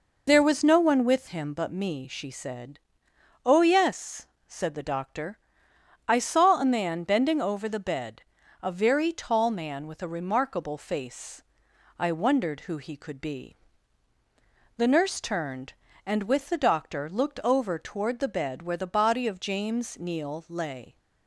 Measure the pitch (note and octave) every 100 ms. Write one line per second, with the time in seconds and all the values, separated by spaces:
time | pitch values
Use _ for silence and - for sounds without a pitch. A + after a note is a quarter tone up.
0 | _ _ - D4 D4 D4+ D4+ E4 E4 C4+
1 | A#3+ C4 - F3 D3 D3 E3 F3+ G3 C#3+
2 | C3 - C#3 - C#3 B2 B2 D3 _ _
3 | _ _ _ _ B3 D4+ E4 F#4 E4+ -
4 | - - - _ _ - E3+ D3 C#3+ C3+
5 | C3+ - D#3+ A3 _ _ _ _ _ _
6 | - A#3+ - D#4+ F#4 E4+ C4+ A#3+ F3+ E3
7 | E3+ G#3 C4+ D#4 G3 G3+ G#3+ G#3 F#3+ D3+
8 | A#2 A2+ _ _ _ _ F#3+ F3+ A3 C#4+
9 | D#4+ E4 - A3+ A#3 G3+ D#3 C#3 D#3 D#3
10 | E3+ E3+ F3+ A3 C4+ F3+ D3+ D3 - D#3+
11 | B2+ - - - _ _ _ _ _ -
12 | F3 E3 G#3+ C#4+ F3 D3 - D#3 D3+ D3
13 | - C#3 D#3 C3+ B2 _ _ _ _ _
14 | _ _ _ _ _ _ _ - A#3+ D4
15 | F4+ - - F#3+ D3 C3 C3 _ _ _
16 | - G#3+ G3 C#4 - E4 A#3+ D#3+ - D3+
17 | D3+ G3 D4 - A#3+ C4+ G#3+ E3 - G3+
18 | G#3+ A#3+ C4 F#3+ C#3 C3 E3+ F3 F3+ G#3
19 | A3 A#3 B3 F#3 - G3 G#3 A#3 A3+ -
20 | F3 E3 C#3+ D#3 E3 E3+ D#3 C3 A2+ _
21 | _ _